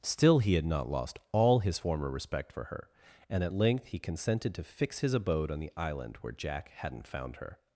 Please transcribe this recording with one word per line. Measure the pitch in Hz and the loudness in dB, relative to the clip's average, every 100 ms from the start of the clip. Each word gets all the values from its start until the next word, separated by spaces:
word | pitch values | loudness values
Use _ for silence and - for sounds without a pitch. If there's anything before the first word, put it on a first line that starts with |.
Still | - - 156 156 | -6 6 8 8
he | 104 | 6
had | 85 | 4
not | 80 78 62 | 4 0 0
lost | 69 60 - _ | -2 -4 -10 _
all | 107 117 123 | 4 6 6
his | 95 | 4
former | 82 87 78 69 | -2 -2 -2 -2
respect | 67 - 73 - | -4 -4 -6 -6
for | - | -10
her, | 62 - - _ - - _ | -10 -10 -12 _ -20 -20 _
and | 95 | -2
at | 87 | -2
length | 95 110 127 - | 2 2 2 -4
he | 87 | -8
consented | - 80 - 110 - | -6 -4 -2 -2 -2
to | 90 | -6
fix | 85 - 143 - | -12 -6 -6 -2
his | 139 | -2
abode | 127 95 80 76 | 0 0 0 0
on | 76 | -4
the | 78 | -6
island | - 80 71 58 55 | -6 -4 -4 -8 -10
where | 58 | -12
Jack | 58 78 71 - | -8 -6 -6 -10
hadn't | - 76 64 - | -10 -10 -10 -10
found | 67 64 62 | -8 -8 -10
her. | - - _ | -14 -16 _